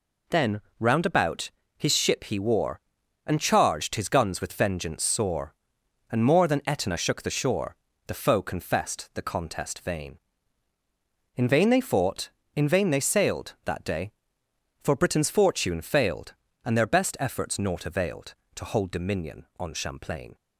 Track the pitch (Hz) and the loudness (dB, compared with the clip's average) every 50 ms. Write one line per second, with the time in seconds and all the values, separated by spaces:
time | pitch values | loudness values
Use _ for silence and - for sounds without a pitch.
0 | _ _ _ _ _ _ - 170 139 110 104 104 _ _ _ _ 110 117 127 160 | _ _ _ _ _ _ 0 2 2 2 0 -4 _ _ _ _ 2 4 4 4
1 | 175 190 - 143 95 82 - - - - _ _ _ _ _ _ - 151 - - | 2 2 2 2 2 2 0 -6 -10 -12 _ _ _ _ _ _ 0 0 2 2
2 | - - - - - - 113 98 98 117 117 98 78 62 69 - _ _ _ _ | 2 2 0 0 -2 -4 -4 -2 2 2 2 2 2 0 -4 -8 _ _ _ _
3 | _ _ _ _ _ - 151 147 - - 220 208 160 104 82 76 - - - - | _ _ _ _ _ -2 -2 0 2 4 6 6 6 6 4 0 -4 -6 -4 -6
4 | 98 - - 139 117 98 87 - - - - - 117 101 95 87 - 85 78 - | -2 2 2 4 4 2 0 -4 -6 -8 0 0 0 0 0 -2 -4 -6 -6 -4
5 | - - - - 110 95 85 73 71 71 _ _ _ _ _ _ _ _ _ _ | -2 -2 0 0 0 0 -2 -4 -6 -8 _ _ _ _ _ _ _ _ _ _
6 | _ _ - 113 113 127 160 180 180 156 151 143 - - 147 - - 101 87 82 | _ _ 0 2 4 6 6 6 4 4 0 0 0 -4 -4 -2 -2 -4 -4 -2
7 | - - - - - 92 - - - 135 107 80 62 - - _ _ _ _ _ | -2 -4 -4 -4 -4 -6 -4 -2 -2 -2 -2 -2 -4 -8 -10 _ _ _ _ _
8 | _ - - - - 151 123 101 - - - 87 - - - 98 - - - - | _ -12 -12 -2 0 2 2 2 0 -4 -8 -8 -4 -2 -2 -2 -2 -4 -10 -12
9 | - _ _ - - - - 92 85 80 - - 73 - - - - 92 87 78 | -12 _ _ -10 -8 -6 -6 -4 -6 -6 -8 -8 -8 -8 -10 -10 -8 -6 -6 -6
10 | 73 69 67 - _ _ _ _ _ _ _ _ _ _ _ _ _ _ _ _ | -8 -12 -16 -20 _ _ _ _ _ _ _ _ _ _ _ _ _ _ _ _
11 | _ _ _ _ _ _ _ - 127 120 131 151 190 226 247 262 247 - - 101 | _ _ _ _ _ _ _ -2 2 4 4 4 6 6 4 4 2 2 2 2
12 | 90 95 - - - - _ _ _ _ _ 147 147 147 165 185 208 185 139 139 | 2 2 0 -4 -12 -12 _ _ _ _ _ 0 2 2 4 2 4 2 2 2
13 | - - - 208 185 127 87 69 - - - _ _ - 82 - - - 85 78 | 0 2 2 2 2 2 0 -2 -6 -12 -20 _ _ -6 -6 -6 -6 -6 -4 -4
14 | 92 104 _ _ _ _ _ _ _ _ _ _ _ _ _ _ - - 143 - | -6 -8 _ _ _ _ _ _ _ _ _ _ _ _ _ _ 0 0 2 2
15 | 180 165 - 151 151 - - 208 202 180 - - - 95 85 82 78 - - 147 | 2 2 2 0 0 2 2 4 4 4 2 0 -4 -2 -4 -4 -4 0 0 2
16 | 123 92 71 52 - - - _ _ _ _ _ _ 123 113 117 113 110 - 180 | 2 2 -2 -4 -10 -16 -20 _ _ _ _ _ _ 0 2 2 2 4 2 2
17 | 190 - - - 139 117 - - 80 - - - 101 98 87 82 - 82 - 95 | 2 0 -4 -4 -6 -4 -4 -6 -6 -6 -4 -2 -2 -2 -2 -4 -6 -6 -2 -2
18 | 90 76 57 50 - - - _ _ _ _ - - - - 113 98 90 - 85 | -2 -2 -4 -10 -14 -18 -20 _ _ _ _ -14 -10 -2 0 0 0 0 -4 -4
19 | 87 95 104 92 82 73 - - - _ _ - 90 82 69 - - 78 69 67 | -2 -2 -2 -2 -4 -8 -12 -14 -20 _ _ -10 -10 -8 -6 -8 -8 -8 -8 -10
20 | - - 90 71 62 57 - _ _ _ _ | -8 -8 -8 -8 -10 -14 -18 _ _ _ _